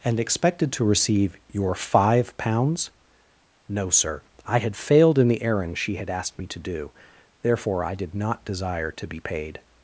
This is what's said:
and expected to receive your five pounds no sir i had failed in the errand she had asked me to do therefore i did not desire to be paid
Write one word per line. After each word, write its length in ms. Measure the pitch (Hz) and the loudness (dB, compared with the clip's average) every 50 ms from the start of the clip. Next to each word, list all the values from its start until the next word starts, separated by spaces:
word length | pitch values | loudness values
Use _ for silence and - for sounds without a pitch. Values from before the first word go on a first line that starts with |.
| - | 0
and 160 | 123 117 113 | 0 0 0
expected 520 | 117 - - - - 175 175 - 165 135 - | 0 -2 -2 2 2 0 2 2 -2 -2 0
to 100 | - 120 | 2 4
receive 540 | 104 104 - - - 107 101 101 90 - - _ - | 4 4 4 2 2 2 2 2 0 -2 -8 _ -8
your 260 | - 101 98 92 87 | -4 -2 -2 -2 -2
five 600 | - - - - 110 98 107 117 123 117 - - | -4 -4 2 4 4 6 6 4 2 2 -2 -8
pounds 540 | - - 113 110 117 127 147 165 - - - _ _ _ _ _ _ _ _ _ _ _ _ _ _ _ - | -6 -2 0 0 2 2 0 0 -2 -6 -10 _ _ _ _ _ _ _ _ _ _ _ _ _ _ _ -6
no 200 | 101 104 98 92 | -4 -4 -2 2
sir 340 | 90 - 87 80 78 76 _ _ _ - _ | 2 2 2 0 -4 -8 _ _ _ -16 _
i 140 | - 110 120 | 0 0 0
had 160 | 110 113 101 | 0 0 -6
failed 440 | - - - 147 151 165 165 156 135 | -6 0 4 6 6 8 6 6 6
in 80 | 127 | 4
the 140 | 120 117 - 117 | 4 4 2 0
errand 340 | 117 110 101 90 85 85 | -2 0 0 -2 -4 -4
she 180 | - - - 101 | -6 -4 -4 -4
had 140 | 87 95 92 | -6 -6 -6
asked 300 | 92 92 92 - _ - | -6 -6 -6 -8 _ -10
me 80 | 95 | -10
to 140 | 87 - 87 | -10 -10 -10
do 320 | 80 92 87 78 73 71 _ - - - - - _ _ _ _ | -8 -6 -6 -6 -8 -10 _ -20 -20 -20 -20 -20 _ _ _ _
therefore 420 | - 120 117 113 - 110 95 90 85 | 0 0 0 2 0 -2 -2 -2 -2
i 120 | 80 95 | -4 -4
did 180 | 92 98 82 87 | -6 -8 -6 -4
not 320 | 101 104 110 117 - - | -4 -2 -2 -4 -4 -6
desire 460 | - 98 90 95 92 90 82 80 80 | -8 -6 -4 -4 -4 -4 -4 -4 -6
to 140 | - - - | -6 -8 -12
be 120 | 85 85 80 | -10 -10 -10
paid 400 | _ - 90 78 76 78 73 - _ _ _ _ | _ -6 -6 -6 -6 -8 -12 -16 _ _ _ _